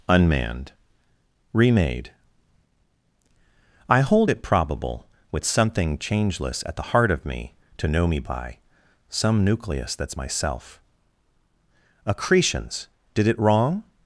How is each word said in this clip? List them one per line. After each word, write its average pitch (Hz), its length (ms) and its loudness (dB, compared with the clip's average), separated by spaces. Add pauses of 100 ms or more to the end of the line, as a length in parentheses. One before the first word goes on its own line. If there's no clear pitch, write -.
Unmanned, 69 640 2 (800)
remade: 110 580 2 (1800)
I 127 140 4
hold 214 300 4
it - 140 -2
probable 64 640 -2 (240)
With 76 140 -4
something 95 540 0
changeless 98 680 -2
at - 120 -10
the - 60 -8
heart 117 280 2
of 76 140 -2
me 62 280 -8 (260)
To - 80 -2
know 82 200 2
me 80 120 0
by, 62 380 -10 (520)
some 110 340 0
nucleus 82 520 -2
that's - 240 -10
myself: 65 640 -8 (1300)
Accretions - 800 0 (280)
did 107 120 2
it 117 120 2
wrong? 113 440 2 (240)